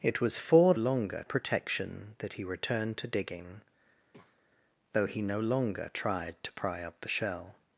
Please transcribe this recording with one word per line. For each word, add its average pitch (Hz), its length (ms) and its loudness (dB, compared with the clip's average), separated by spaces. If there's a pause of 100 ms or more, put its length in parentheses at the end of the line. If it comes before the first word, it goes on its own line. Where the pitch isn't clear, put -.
It - 180 2
was 117 200 2
for 175 340 8
longer 113 500 0
protection 98 960 -4
that - 160 -8
he 104 100 -8
returned 110 540 -2
to - 80 -8
digging, 90 560 -6 (1300)
though 104 140 4
he 107 140 -4
no 101 180 0
longer 110 540 0
tried 87 500 -2
to - 80 -8
pry 87 320 -4
up 82 180 -10
the - 80 -8
shell. 92 460 -4 (220)